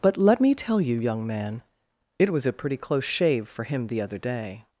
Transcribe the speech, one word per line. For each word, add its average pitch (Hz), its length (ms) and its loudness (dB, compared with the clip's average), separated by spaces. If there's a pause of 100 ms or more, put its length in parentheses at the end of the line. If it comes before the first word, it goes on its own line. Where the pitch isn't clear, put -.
But 196 160 4
let 208 240 6
me 269 140 4
tell 220 260 0
you, 120 180 0
young 113 280 -2
man, 107 340 -6 (560)
it 202 140 4
was 139 160 0
a 123 60 0
pretty 139 240 -6
close 135 280 -2
shave 135 420 0
for - 180 -8
him 131 200 -4
the 113 160 -4
other 101 160 -6
day. 110 480 -8 (140)